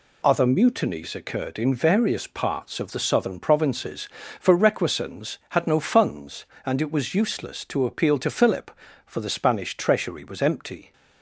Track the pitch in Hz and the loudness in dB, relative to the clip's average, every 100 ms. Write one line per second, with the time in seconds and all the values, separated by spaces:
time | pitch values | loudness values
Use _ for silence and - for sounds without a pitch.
0 | _ _ 143 127 123 135 247 - 127 82 | _ _ 2 4 4 4 2 2 -4 -4
1 | 82 95 - 110 95 104 123 127 160 202 | -8 -10 -6 -6 -6 -2 -2 2 2 4
2 | 220 113 - - 107 76 - - 98 - | 2 -2 -4 -4 -2 -2 -8 -10 -8 -4
3 | - 120 98 92 - 151 151 120 - 73 | 0 0 0 -6 2 2 2 -2 -8 -10
4 | - - - - - 175 214 208 156 - | -14 -14 -18 0 4 6 4 2 -2 -2
5 | 80 92 110 - _ 170 170 156 - 226 | -6 -8 -12 -14 _ -2 2 0 4 4
6 | 196 73 143 - - - - 131 151 151 | 4 -4 -14 -16 -18 -10 -4 -2 0 -2
7 | 127 190 214 - - - - 139 123 - | 0 0 -2 -4 -10 -12 -6 -2 -2 0
8 | 156 143 147 - 240 - - - - - | 2 2 -2 2 2 2 -8 -20 -20 -20
9 | _ 123 104 - 131 110 92 - - 135 | _ -8 -6 0 0 0 -4 -4 0 0
10 | - 82 78 95 143 151 - 92 - _ | 0 -10 -12 -2 -2 -2 -8 -14 -16 _
11 | _ _ | _ _